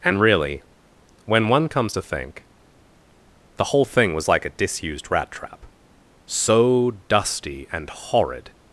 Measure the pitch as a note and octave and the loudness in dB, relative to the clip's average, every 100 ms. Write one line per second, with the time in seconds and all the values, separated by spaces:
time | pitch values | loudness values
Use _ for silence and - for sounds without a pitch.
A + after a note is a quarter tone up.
0 | F2+ G2 A2 F#2+ C#2+ C#2 _ _ _ _ | 0 4 4 4 0 -6 _ _ _ _
1 | _ _ - A2 A2 C3+ D#3+ C#3 A2 F#2+ | _ _ 0 2 4 2 2 -2 -2 -4
2 | - D2+ C2 - _ _ _ _ _ _ | -6 -8 -8 -16 _ _ _ _ _ _
3 | _ _ _ _ _ - G2+ C#3+ C3 - | _ _ _ _ _ -6 0 2 2 2
4 | G#2+ D#2+ E2 E2 D#2 - F#2+ - E2 C#2+ | 2 0 2 0 0 -4 -4 -4 -8 -10
5 | - E2+ - - - - - _ _ _ | -2 -2 -2 -12 -16 -18 -20 _ _ _
6 | _ _ - - - A2+ B2 B2 B2 G#2 | _ _ -8 -4 2 4 6 4 0 -4
7 | _ G#2 - - D2 C2+ C2+ E2 D2 - | _ 0 0 -8 -10 -12 -10 -10 -10 -16
8 | - A#2+ D2+ B1 - _ _ | -2 0 0 -6 -16 _ _